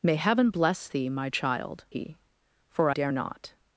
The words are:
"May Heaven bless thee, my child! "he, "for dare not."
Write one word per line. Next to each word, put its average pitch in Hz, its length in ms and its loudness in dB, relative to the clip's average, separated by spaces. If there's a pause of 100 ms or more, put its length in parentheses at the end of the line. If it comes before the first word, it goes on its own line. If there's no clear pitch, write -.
"May 165 120 4
Heaven 220 340 2
bless 170 380 0
thee, 131 220 -2
my 135 200 -4
child! - 600 -4
"he, - 280 -10 (500)
"for 156 220 2
dare 143 220 2
not." - 440 -4 (220)